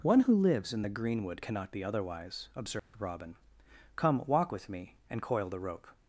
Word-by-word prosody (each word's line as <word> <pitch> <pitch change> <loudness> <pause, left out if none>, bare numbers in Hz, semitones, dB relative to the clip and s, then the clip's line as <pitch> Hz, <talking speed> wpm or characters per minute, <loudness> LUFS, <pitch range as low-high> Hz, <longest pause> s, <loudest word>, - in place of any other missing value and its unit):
"One 245 +5 +9
who 250 -3 +8
lives 185 - +4
in 110 -2 -1
the 105 - -2
greenwood 110 -4 -3
cannot 100 -4 -5
be 100 - -6
otherwise," 90 -4 -5
observed - - -7
Robin. 85 -3 -7 0.6
"Come, 155 -6 +4
walk 155 +5 +4
with - - -8
me, 90 -1 -10
and 115 -2 -4
coil 100 -3 0
the 95 0 -6
rope." 90 -2 -7
105 Hz, 185 wpm, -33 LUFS, 90-130 Hz, 0.6 s, One